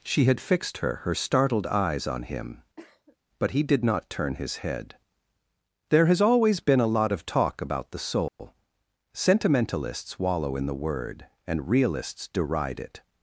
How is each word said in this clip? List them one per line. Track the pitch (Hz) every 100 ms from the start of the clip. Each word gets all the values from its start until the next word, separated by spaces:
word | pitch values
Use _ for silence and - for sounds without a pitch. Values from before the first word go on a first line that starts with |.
She | - -
had | 127 131
fixed | - 180 - -
her | 65 -
her | 85
startled | 85 - 135 135 113 92
eyes | 101 92 71 -
on | 64
him, | 58 67 57 58 _ - - _ _ _ _ _
but | 104
he | 123
did | 143 139
not | 113 98 _
turn | - 73 65
his | 67 -
head. | 87 62 53 - _ _ _ _ _ _ _ _ _
"There | 156 165
has | 180
always | 208 247 220 190
been | - 135
a | 113
lot | 110 110
of | 98 -
talk | 139 98 -
about | 71 69 -
the | -
soul. | - 113 80 _ - _ _ _ _ _ _
Sentimentalists | - - 214 190 135 113 82 62 - - -
wallow | 92 87 73 67
in | 69
the |
word, | 69 78 69 57 53 - _ -
and | 80 71
realists | 127 120 71 - - -
deride | 95 73 78 69 -
it. | - - _ _